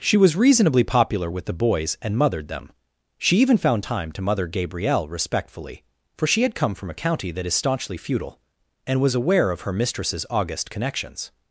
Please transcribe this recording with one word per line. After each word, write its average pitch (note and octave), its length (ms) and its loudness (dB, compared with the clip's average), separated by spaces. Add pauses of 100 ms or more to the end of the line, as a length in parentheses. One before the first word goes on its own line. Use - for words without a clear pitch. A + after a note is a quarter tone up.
She - 140 4
was F#3 180 8
reasonably F#3+ 480 6
popular G#2+ 460 2
with F2 160 -4
the - 80 -4
boys E2+ 480 0
and G#2 160 -2
mothered F#2 320 0
them. D2 220 -10 (480)
She - 180 2
even A#3+ 220 4
found A#2+ 260 2
time E2+ 300 -4
to F#2+ 100 -6
mother F#2+ 240 0
Gabrielle F2+ 640 -2
respectfully, E2 720 -6 (340)
for - 80 -2
she A3 180 0
had B3 120 -2
come G#2+ 220 -2
from F#2+ 120 -10
a D#2+ 60 -8
county C#3+ 380 -4
that F2 140 -4
is F2 100 -2
staunchly C3 400 -2
feudal, F2+ 420 -6 (480)
and C3 140 0
was B2+ 160 2
aware C3+ 340 2
of E2+ 120 -4
her G2 100 -4
mistress's G2 580 -4
august F2 400 -4
connections. - 640 -8 (200)